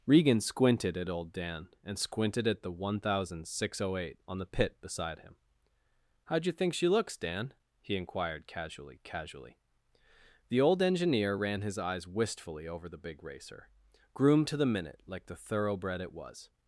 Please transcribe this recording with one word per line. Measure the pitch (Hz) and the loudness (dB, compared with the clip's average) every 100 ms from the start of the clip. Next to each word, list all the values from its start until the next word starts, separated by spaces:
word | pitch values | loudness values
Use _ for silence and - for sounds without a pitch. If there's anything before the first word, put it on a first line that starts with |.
| - | 8
Regan | 151 147 113 | 8 8 4
squinted | - - 127 120 95 90 | 2 4 6 6 0 -2
at | 90 | -4
old | 85 82 | -4 -6
Dan | 92 85 80 90 _ | -6 -6 -8 -12 _
and | - 98 | -10 -6
squinted | - - 110 120 107 | -4 0 0 2 0
at | 87 | -2
the | 92 | -6
one | 87 98 104 | -6 -4 -2
thousand | 107 98 90 85 82 | 0 0 0 -6 -8
six | - 110 - | -4 -4 -2
hundred | 98 92 | -2 -2
eight | 85 - - | -6 -10 -10
on | 92 | -8
the | 92 | -4
pit | - 98 _ | 0 0 _
beside | 90 - 82 78 | -12 -6 -6 -8
him. | - - _ _ _ _ _ _ _ _ | -16 -20 _ _ _ _ _ _ _ _
"How'd | - 160 175 | -4 -2 0
you | |
think | 160 185 | 0 0
she | - 175 | 2 4
looks, | 208 - | 4 2
Dan?" | - 82 90 135 _ _ _ | -6 -6 -4 -6 _ _ _
he | - | -4
inquired | 98 87 92 85 78 - | -2 -2 -2 -2 -4 -10
casually | 87 82 - 71 76 | -10 -10 -10 -16 -18
casually. | - 87 78 71 60 _ _ _ _ _ _ - - _ _ | -10 -10 -10 -14 -18 _ _ _ _ _ _ -20 -20 _ _
The | 123 | 4
old | 143 185 | 4 6
engineer | 185 185 175 123 101 | 2 2 2 2 2
ran | 101 101 101 | 0 -2 -2
his | 104 98 | -4 -4
eyes | 90 92 87 | -4 -6 -6
wistfully | 98 113 - - 76 | -2 -2 -4 -10 -10
over | 82 85 85 | -8 -10 -10
the | 80 | -12
big | 82 78 | -12 -12
racer, | 78 67 - - - _ _ _ _ | -14 -14 -16 -18 -20 _ _ _ _
groomed | - 139 151 151 | 2 6 6 4
to | 147 | 2
the | |
minute, | 139 104 78 - | 2 2 -4 -12
like | - 92 | -14 -14
the | - | -12
thoroughbred | 87 - 107 104 98 95 90 | -16 -4 -2 0 -2 -4 -4
it | 92 | -6
was. | 78 65 60 - _ | -10 -14 -16 -20 _